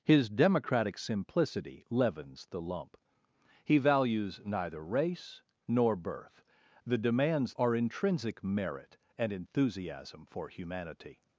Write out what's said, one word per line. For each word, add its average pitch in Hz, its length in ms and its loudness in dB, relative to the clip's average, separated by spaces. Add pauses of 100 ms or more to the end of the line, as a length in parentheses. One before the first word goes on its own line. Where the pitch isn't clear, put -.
His 135 280 6
democratic 123 640 2
simplicity 101 920 -2
leavens 76 560 -2
the 87 140 -8
lump. 85 360 -8 (640)
He 151 140 4
values 123 640 2
neither 87 400 -4
race, 143 600 -4 (240)
nor 117 280 4
birth; 85 480 -10 (400)
the 120 140 0
demands 123 600 2
are 120 180 2
intrinsic 120 720 0
merit 95 520 -4 (220)
and 110 140 -2
enthusiasm 90 920 -4
for 82 240 -10
humanity. 85 720 -10 (180)